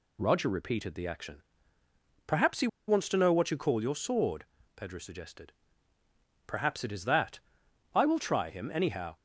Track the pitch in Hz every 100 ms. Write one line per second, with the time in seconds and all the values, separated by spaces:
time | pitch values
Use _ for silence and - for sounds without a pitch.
0 | _ - 101 170 139 92 - 113 95 82
1 | 87 80 - 73 _ _ _ _ _ _
2 | _ _ - 156 294 - 240 _ - 208
3 | - 190 180 170 170 147 156 113 117 147
4 | - 240 123 78 - _ _ - 98 87
5 | - 87 82 - 78 _ _ _ _ _
6 | _ _ _ _ - 104 143 - 117 98
7 | 101 156 123 - _ _ _ _ _ 185
8 | 294 320 - 131 82 90 117 160 180 92
9 | 85 -